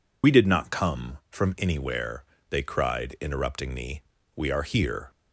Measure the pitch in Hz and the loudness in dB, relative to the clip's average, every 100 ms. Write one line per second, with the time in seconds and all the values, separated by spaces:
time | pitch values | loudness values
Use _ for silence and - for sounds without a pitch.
0 | _ _ 139 135 98 87 - - 90 64 | _ _ 8 8 6 2 0 -2 -2 -2
1 | 62 65 _ - 95 92 95 78 67 60 | -8 -12 _ -2 -2 0 -2 -2 -2 -4
2 | 58 60 - _ _ 71 69 - 65 62 | -6 -10 -16 _ _ -4 -2 0 0 -2
3 | 60 - 76 69 65 - 65 62 60 71 | -8 -8 -6 -2 -4 -4 -8 -6 -8 -10
4 | _ _ _ - 73 69 78 113 71 50 | _ _ _ -6 -2 -2 0 0 0 -2
5 | - _ _ | -10 _ _